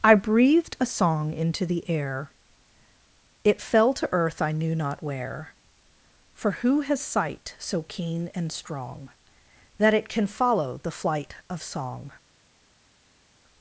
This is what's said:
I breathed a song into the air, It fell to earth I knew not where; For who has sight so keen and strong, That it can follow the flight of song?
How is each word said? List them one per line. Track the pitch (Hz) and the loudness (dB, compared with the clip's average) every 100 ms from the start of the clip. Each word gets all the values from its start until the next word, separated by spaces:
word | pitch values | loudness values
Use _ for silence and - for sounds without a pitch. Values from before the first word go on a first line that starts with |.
I | 220 | 8
breathed | 214 214 220 262 320 - - | 6 6 4 6 6 2 -4
a | |
song | 254 - 180 156 151 | -4 2 2 2 -2
into | 156 165 - | -2 -2 0
the | 170 175 - | -2 -2 -2
air, | 160 139 131 139 _ _ _ _ _ _ _ _ _ _ _ | -4 -2 -6 -8 _ _ _ _ _ _ _ _ _ _ _
It | 208 202 | 0 0
fell | - 226 226 | 2 4 4
to | 262 - | 2 -2
earth | 180 165 - | 0 0 -2
I | 156 | -2
knew | 156 160 | 0 -2
not | 160 147 147 | -2 -2 -4
where; | 151 135 120 127 156 _ _ _ _ _ _ _ _ | -6 -6 -6 -10 -12 _ _ _ _ _ _ _ _
For | - 208 | -2 -2
who | - 240 285 | 0 2 2
has | 269 285 | 2 -2
sight | - 208 160 - - - | 0 -2 -2 -6 -14 -14
so | - 175 | -4 -4
keen | 156 - 170 165 170 | -4 -6 -4 -4 -4
and | 185 165 | -6 -6
strong, | - - 147 127 151 135 _ _ _ _ _ _ - | -8 -10 -10 -8 -12 -16 _ _ _ _ _ _ 2
That | 214 | 4
it | 214 220 | 4 0
can | 226 | -2
follow | 202 - 247 214 135 123 | -2 0 2 2 0 -6
the | 165 | -8
flight | - 180 151 143 - _ | -4 -2 -2 -6 -16 _
of | 170 | -12
song? | - 160 127 123 135 - _ _ _ _ _ _ _ _ _ _ _ _ _ _ | -8 -8 -8 -10 -14 -18 _ _ _ _ _ _ _ _ _ _ _ _ _ _